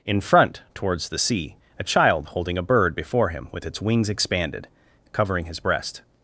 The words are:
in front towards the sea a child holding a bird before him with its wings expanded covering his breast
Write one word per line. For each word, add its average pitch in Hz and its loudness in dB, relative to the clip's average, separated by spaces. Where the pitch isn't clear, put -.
in 101 0
front - 4
towards 90 -4
the 80 -6
sea 85 -4
a - -8
child 90 4
holding 90 -4
a 92 -2
bird 92 2
before 104 0
him 69 -10
with 85 -10
its - -10
wings 110 2
expanded 87 -4
covering 95 0
his 82 -12
breast - -2